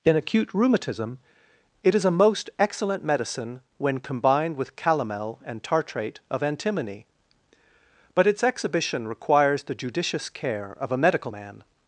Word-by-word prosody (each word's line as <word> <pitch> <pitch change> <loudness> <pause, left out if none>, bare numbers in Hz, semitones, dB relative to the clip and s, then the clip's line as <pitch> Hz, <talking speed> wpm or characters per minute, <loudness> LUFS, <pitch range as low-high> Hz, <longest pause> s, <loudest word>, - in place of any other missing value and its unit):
In 160 0 +6
acute 155 +9 +1
rheumatism 185 - +1 0.6
it 185 - +6
is 210 -2 +2
a 185 - +5
most 200 +4 +4
excellent 200 -1 0
medicine 130 -5 -2 0.2
when 140 -2 -1
combined 135 +5 +1
with 135 - -6
calomel 115 -9 -1
and 115 -2 -9
tartrate 155 -9 -2
of 130 - -4
antimony; 145 - -3 1.1
but 185 +1 +6
its 210 +2 +3
exhibition 170 - 0
requires 145 +5 +3
the - - -6
judicious 160 +4 -3
care 100 -2 -6
of 135 -2 -6
a 130 - +1
medical 150 -4 +3
man. 100 -2 -14
145 Hz, 140 wpm, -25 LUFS, 120-185 Hz, 1.1 s, In